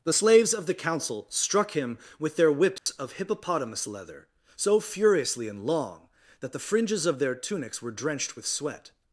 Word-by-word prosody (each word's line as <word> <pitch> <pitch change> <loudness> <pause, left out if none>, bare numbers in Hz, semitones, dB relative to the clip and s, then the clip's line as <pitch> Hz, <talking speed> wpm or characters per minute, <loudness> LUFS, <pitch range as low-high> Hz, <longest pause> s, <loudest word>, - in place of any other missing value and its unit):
The 165 - 0
slaves 220 +6 +7
of 210 -6 -5
the 185 - 0
Council 165 - -4
struck 210 +1 +2
him 130 -7 -4 0.2
with 155 0 -4
their 165 -2 +6
whips 190 +6 +1
of 135 -2 -10
hippopotamus 175 - -3
leather, 100 -2 -14 0.3
so 210 +1 +4
furiously 205 - +1
and 100 0 -12
long 155 -1 -3 0.3
that - - -10
the - - -7
fringes 215 -4 0
of 170 -6 +1
their 130 -3 0
tunics 195 +11 -6
were 120 +1 -8
drenched 135 +5 -4
with - - -14
sweat. - - -4
165 Hz, 175 wpm, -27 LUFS, 130-205 Hz, 0.3 s, slaves